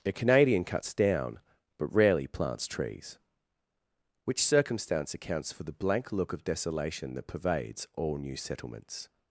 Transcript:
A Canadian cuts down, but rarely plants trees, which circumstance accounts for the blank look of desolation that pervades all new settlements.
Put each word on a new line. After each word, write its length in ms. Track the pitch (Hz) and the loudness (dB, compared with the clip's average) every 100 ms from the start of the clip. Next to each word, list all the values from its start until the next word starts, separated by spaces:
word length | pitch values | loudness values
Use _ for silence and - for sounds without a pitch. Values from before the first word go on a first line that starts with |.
A 80 | 101 | -4
Canadian 520 | - 120 131 139 98 | 0 6 8 8 4
cuts 320 | 87 - - | 2 -4 -4
down, 460 | - 101 85 60 55 _ _ _ _ | 2 2 4 -2 -8 _ _ _ _
but 160 | 76 | 0
rarely 320 | 104 107 82 | 6 6 4
plants 400 | 67 - 71 58 | -2 -4 -4 -4
trees, 540 | - - 62 50 - - _ _ _ _ _ _ _ _ _ _ | -6 -4 -4 -6 -16 -20 _ _ _ _ _ _ _ _ _ _
which 180 | - 127 | -4 0
circumstance 720 | - 147 143 113 - 82 71 | 4 4 4 -4 0 -2 -2
accounts 380 | - - 82 69 | -8 -4 -4 -4
for 100 | - | -8
the 100 | 78 | -10
blank 400 | 73 95 104 131 | -4 0 0 0
look 220 | 101 87 | -2 -2
of 100 | 87 | -4
desolation 720 | - 82 85 78 76 - 67 | -4 -2 -2 -2 -4 -6 -8
that 140 | 64 - | -8 -8
pervades 600 | 73 90 80 57 55 - | -4 0 0 -2 -12 -12
all 220 | - 80 71 | -4 -4 -4
new 180 | 69 | -6
settlements. 760 | 67 - 65 60 55 _ - - _ _ | -8 -8 -8 -8 -12 _ -16 -16 _ _